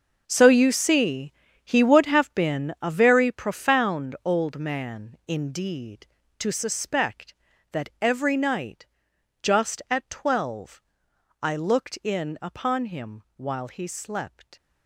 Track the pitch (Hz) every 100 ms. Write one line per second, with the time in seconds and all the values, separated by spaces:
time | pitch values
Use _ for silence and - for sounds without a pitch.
0 | _ _ _ - 247 247 262 - - 302
1 | 202 131 143 _ _ _ - 240 240 294
2 | 294 294 285 - 160 139 143 - 170 165
3 | 240 247 254 - 214 - - 269 220 160
4 | 135 131 180 175 160 143 156 143 127 110
5 | 107 - - 160 143 139 190 156 117 104
6 | - _ _ _ 214 - 220 - - 285
7 | 156 - - _ _ _ _ 156 147 _
8 | 226 247 285 277 277 233 117 - - _
9 | _ _ _ _ - 202 220 - - 262
10 | _ - 285 247 139 110 95 - _ _
11 | _ _ _ _ 156 156 170 247 - -
12 | 214 196 151 156 175 - 254 254 233 170
13 | 113 107 _ - 131 131 127 - 180 -
14 | - 208 127 _ _ - _ _